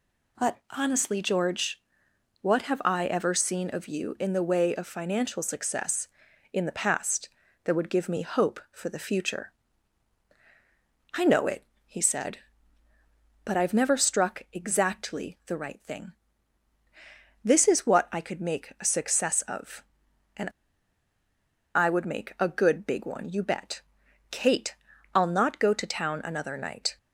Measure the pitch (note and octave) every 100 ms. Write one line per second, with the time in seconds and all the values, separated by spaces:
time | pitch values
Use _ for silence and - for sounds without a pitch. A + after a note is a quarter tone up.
0 | _ _ _ _ A#3+ - _ C4+ C4+ B3+
1 | - G3 F#3+ F#3 F3+ F3+ - - _ _
2 | _ _ _ _ F#3 A#3 - C4+ - F3+
3 | F3 F3+ F3 F3+ - F#3 F3+ F3 D#3+ D3+
4 | - - G3 F#3 F3 F3+ F3 - F3 F3+
5 | E3+ G#3 B3 - - - - - - -
6 | - _ _ _ _ F#3 E3 - G#3 F3
7 | - - - _ _ _ - E3 E3 F3+
8 | F3 F3 E3 - E3 - - - - -
9 | - G3 - - - _ _ _ _ _
10 | _ _ _ _ _ _ _ _ _ _
11 | _ - F4 G3 - - _ _ _ -
12 | - C#3 - - _ _ _ _ _ _
13 | _ _ _ _ - F3+ F3+ G#3+ C4 C4
14 | - - F#3 - - F3+ F3+ - F#3 G3
15 | - - F3+ - - E3 D3 - - -
16 | - - _ _ _ _ _ _ _ -
17 | - - - _ G#3+ D#4 - F4 - F3+
18 | - E3+ - E3+ F3 D#3 - - - E3+
19 | - - E3+ - - - - - _ _
20 | _ _ _ - G3+ _ _ _ _ _
21 | _ _ _ _ _ _ _ - E3+ F3
22 | E3+ - - - F#3 - F3 - - -
23 | - - - F#3+ G3 - - - _ _
24 | _ _ _ - B3 - - - _ -
25 | _ - F3 F3+ C4 - G#3 G#3 - -
26 | D#3+ D#3 - D#3 D3+ C#3 E2+ - - -
27 | _